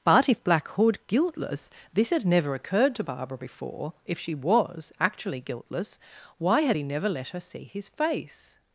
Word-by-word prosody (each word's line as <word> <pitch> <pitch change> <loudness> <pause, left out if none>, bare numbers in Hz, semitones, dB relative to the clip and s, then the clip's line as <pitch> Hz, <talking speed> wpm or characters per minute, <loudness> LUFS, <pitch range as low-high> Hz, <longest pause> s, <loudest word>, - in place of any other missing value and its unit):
But 265 - +8
if 250 -5 +3
Black 170 -4 +4
Hood 220 0 +3
guiltless 310 - -1 0.2
this 220 +2 +3
had 330 - +1
never 175 -6 +4
occurred 210 - +2
to 215 - -2
Barbara 130 -5 -7
before 135 +4 -9
if 170 - -4
she 165 - -4
was 170 - +1
actually 185 -5 0
guiltless, 175 - -6 0.4
why 180 - +4
had 270 - +3
he 150 - -2
never 145 +7 -1
let 135 -10 -4
her 180 - -7
see - - -9
his 200 0 -9
face? 310 +1 -4
180 Hz, 180 wpm, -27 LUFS, 150-225 Hz, 0.4 s, But